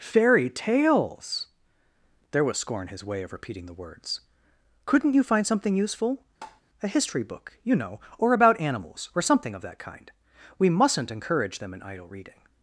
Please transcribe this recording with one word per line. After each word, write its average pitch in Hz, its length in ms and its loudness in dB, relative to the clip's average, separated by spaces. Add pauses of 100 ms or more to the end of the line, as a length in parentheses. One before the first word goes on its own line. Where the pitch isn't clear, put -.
'Fairy 220 480 4
tales!' 240 960 0 (840)
There 143 120 2
was 127 140 0
scorn 101 300 -6
his 95 160 -12
way 101 180 -6
of 90 100 -10
repeating 92 360 -12
the 87 60 -16
words. 85 480 -10 (680)
'Couldn't 294 260 2
you 269 80 6
find 214 240 2
something 202 320 0
useful? 226 480 -2 (560)
A 208 60 -4
history 196 340 -2
book, - 420 -12
you 262 100 2
know, 104 260 -2 (180)
or 240 160 4
about 226 260 6
animals, 135 540 -6
or 175 80 0
something 180 320 2
of 92 80 -10
that 87 160 -12
kind. - 340 -16 (460)
We 190 100 4
mustn't 175 420 2
encourage 110 480 -4
them 95 140 -10
in 92 100 -14
idle 95 260 -14
reading. 95 360 -18 (200)